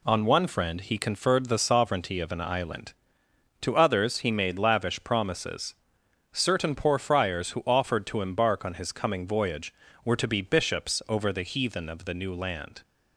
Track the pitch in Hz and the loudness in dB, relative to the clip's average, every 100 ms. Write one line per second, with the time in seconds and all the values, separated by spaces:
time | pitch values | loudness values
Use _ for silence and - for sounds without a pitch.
0 | - 110 107 151 180 - 85 85 101 107 | 4 4 6 4 4 -2 -2 -4 -4 -2
1 | - 101 131 127 127 113 - 120 117 95 | -2 0 2 2 2 0 4 4 4 -2
2 | - 92 82 87 85 90 85 71 - _ | -4 -4 -4 -4 -2 -4 -4 -8 -14 _
3 | _ _ _ _ _ _ - 123 165 107 | _ _ _ _ _ _ 0 4 6 4
4 | 113 - 123 107 92 92 107 110 95 - | 2 0 -2 0 0 2 2 2 0 -6
5 | - 117 101 87 - - - - _ _ | -2 0 0 -6 -8 -10 -12 -14 _ _
6 | _ _ _ - - 180 170 135 151 139 | _ _ _ -2 0 2 0 0 2 0
7 | - 147 104 87 87 120 127 127 127 113 | 4 4 4 0 -4 -4 2 2 2 -2
8 | 98 113 95 92 113 98 95 87 90 - | -2 -4 -2 2 2 2 -4 -8 -10 -4
9 | 113 95 90 110 98 78 - _ - - | -2 -2 -2 0 0 -4 -10 _ -20 -8
10 | 117 117 120 107 95 160 - 87 - - | -2 0 2 -2 2 0 2 -4 -2 -6
11 | - 110 104 95 90 139 123 95 80 82 | -2 0 0 -2 -4 -4 -4 -4 -8 -8
12 | - 87 95 90 92 82 - - _ _ | -8 -6 -6 -4 -4 -6 -10 -16 _ _
13 | _ | _